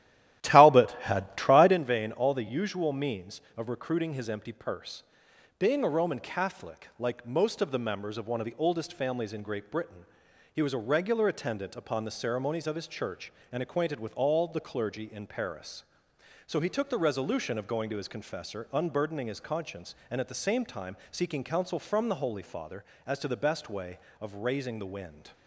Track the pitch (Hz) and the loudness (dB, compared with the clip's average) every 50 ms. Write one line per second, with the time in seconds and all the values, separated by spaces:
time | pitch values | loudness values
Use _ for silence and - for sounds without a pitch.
0 | _ _ _ _ _ _ _ _ - - - 143 147 156 139 127 113 - - - | _ _ _ _ _ _ _ _ -2 10 12 12 12 12 12 10 8 8 0 -8
1 | - - 104 98 95 - - - - - 135 147 170 185 185 175 147 120 123 113 | -2 -2 -2 -2 -2 -4 -8 -2 6 8 10 10 10 10 8 4 2 0 0 0
2 | 107 107 113 - 123 139 139 131 113 101 117 156 208 196 - 180 170 151 139 135 | 0 -4 -2 0 0 0 0 0 -4 -4 -4 -4 -4 -4 -4 -2 -2 -2 -2 -2
3 | 143 143 113 95 87 95 - - - - - - 117 117 120 - - - 160 170 | -2 -4 -4 -6 -8 -12 -16 -16 -18 -14 -10 -8 -6 -6 -6 -6 -2 -2 -2 0
4 | 165 160 143 131 117 110 107 107 - 120 110 - - - 98 85 - - - - | 0 -2 -4 -6 -4 -4 -6 -6 -6 -12 -14 -8 -6 -6 -6 -6 -8 -14 -14 -14
5 | _ _ _ _ _ _ - - - _ _ _ 180 220 277 294 254 165 143 165 | _ _ _ _ _ _ -20 -20 -20 _ _ _ 0 2 2 2 0 0 2 0
6 | 170 175 143 - - - - 175 185 190 - - - 85 80 - - - - - | 0 0 -2 -6 -6 -6 -4 -2 -2 -2 -4 -10 -14 -16 -16 -16 -20 -20 -10 -4
7 | 117 123 120 - - 117 127 160 196 226 - - 208 143 131 123 117 113 104 98 | -4 -4 -4 -4 -10 -2 2 2 2 2 2 -2 -2 -2 0 -2 0 -2 -2 -2
8 | 101 104 107 113 104 107 120 113 110 117 117 - 156 170 175 165 147 - - - | -4 -8 -8 -6 -4 -4 -2 -2 -2 -4 -2 0 2 2 2 0 -4 -6 -6 -4
9 | 135 127 127 123 113 101 110 107 104 107 104 101 104 - - 165 170 - - 90 | -2 -2 0 -2 -2 -4 -4 -8 -6 -4 -4 -6 -6 -4 -4 -4 -4 -4 -12 -20
10 | 90 - - _ _ _ _ - - _ _ 156 151 139 135 123 104 120 143 165 | -20 -20 -20 _ _ _ _ -20 -20 _ _ 0 0 0 0 -2 0 2 2 2
11 | 185 214 233 226 214 202 - - - 135 113 98 98 92 - 123 - - 120 110 | 2 0 0 2 2 0 0 -2 -4 -4 -4 -4 -6 -8 -10 -14 -6 -4 -2 -2
12 | 110 110 - - - 117 120 127 131 143 160 170 147 156 151 165 160 - - - | -2 -4 -6 -4 -2 -2 -2 0 -2 -2 -4 -4 -6 -6 -6 -6 -8 -10 -6 -6
13 | 135 101 87 - - - _ - - _ - 123 127 - - 175 170 160 151 110 | -6 -6 -6 -10 -14 -18 _ -20 -18 _ -6 -6 -6 -2 -2 -2 0 0 -2 -6
14 | 113 107 - - 131 143 156 160 170 170 160 160 - - - 131 113 104 98 110 | -8 -8 -2 0 2 2 2 2 0 0 -4 -8 -8 -4 -2 -2 -2 -2 -4 -8
15 | 110 - 107 104 104 - - - 107 92 82 73 - - - - - _ _ _ | -12 -10 -10 -12 -12 -10 -6 -6 -4 -4 -6 -10 -12 -14 -14 -16 -16 _ _ _
16 | _ _ _ _ - - - - - - - 156 156 185 - 269 277 - 269 208 | _ _ _ _ -20 -20 -20 -20 -14 -4 -4 -2 -2 -2 -2 -4 -2 -2 -2 2
17 | 165 151 127 135 131 165 247 262 - - 120 110 101 104 117 113 110 107 107 101 | 2 2 2 0 -2 -2 -2 -2 -2 -2 -4 -4 -4 -4 -4 -2 -2 -2 -4 -6
18 | 95 - - 110 101 - - 90 85 - - 104 117 - - 143 175 165 131 143 | -6 -8 -10 -12 -10 -10 -10 -10 -10 -8 -10 -10 -10 -4 -2 -2 -2 0 0 -2
19 | 147 156 160 147 127 110 101 - - - 151 165 156 - - 90 92 - - - | -2 -2 -4 -6 -6 -6 -8 -10 -6 -6 -6 -6 -6 -8 -14 -14 -16 -16 -18 -20
20 | - - 120 131 123 - 156 - - 196 220 254 233 - - 104 92 92 101 - | -12 -6 -6 -6 -4 -4 -6 -4 -2 -2 0 -2 -4 -6 -8 -8 -8 -8 -10 -14
21 | - - - - 175 170 - 139 123 - 160 175 185 - 185 160 - - 208 214 | -18 -14 -4 -4 -4 -2 -2 -6 -4 -2 -2 -2 -2 -2 -6 -8 -4 -2 -2 0
22 | 233 233 190 135 147 123 107 101 87 - - 87 78 78 92 101 - - - - | 0 0 -2 -2 -2 -4 -4 -6 -10 -8 -10 -10 -8 -8 -12 -14 -14 -18 -20 -18
23 | _ 123 139 - - 139 127 101 - 147 165 - - - 104 98 90 90 90 - | _ -6 -4 -4 -2 -4 -2 0 0 0 0 -2 -8 -8 -8 -6 -6 -8 -12 -16
24 | - - - _ 107 107 104 101 107 123 135 143 131 127 113 110 101 92 95 98 | -20 -20 -14 _ -12 -12 -10 -4 -2 -2 -2 -2 -4 -6 -6 -6 -8 -8 -8 -10
25 | 92 82 76 73 78 - - _ _ | -10 -12 -14 -20 -20 -20 -20 _ _